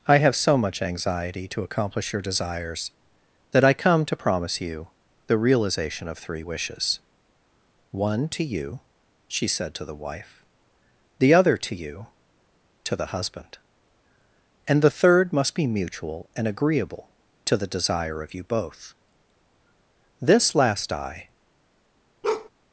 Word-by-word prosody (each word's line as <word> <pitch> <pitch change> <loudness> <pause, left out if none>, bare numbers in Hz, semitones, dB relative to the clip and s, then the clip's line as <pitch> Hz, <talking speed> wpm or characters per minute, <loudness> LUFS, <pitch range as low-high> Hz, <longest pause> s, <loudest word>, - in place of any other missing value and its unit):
I 145 0 +9
have 145 -4 +5
so 150 -3 +4
much 100 -7 -1
anxiety 90 +1 -4
to - - -5
accomplish 105 -2 -4
your 105 -3 -4
desires 85 -4 -3 0.6
that 130 - +5
I 135 0 +9
come 170 0 +4
to - - -3
promise 85 -2 -1
you 80 -2 -8 0.4
the 115 - +3
realization 115 -3 +1
of - - -9
three 80 -1 -9
wishes: 80 -1 -2 0.9
one 105 +9 -2
to 165 - -3
you," 85 - -7 0.5
she - - -2
said - - -2
to - - -7
the 75 - -12
wife; 75 -1 -12 0.7
"the 135 +4 +7
other 180 0 +7
to 110 - -6
you," 80 -8 -11 0.8
to - - -2
the - - -4
husband, - - -7 1.1
"and 145 +1 +4
the 150 -1 +6
third 180 0 +6
must 140 -2 +1
be 170 -6 0
mutual 85 -6 -5
and 115 - -2
agreeable 130 - -2 0.4
to - - +4
the - - -6
desire 80 -2 -1
of 75 - -14
you 90 -1 -9
both. 115 0 -5 1.2
This 235 - +6
last - - +3
I - - -8
100 Hz, 135 wpm, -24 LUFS, 85-140 Hz, 1.2 s, I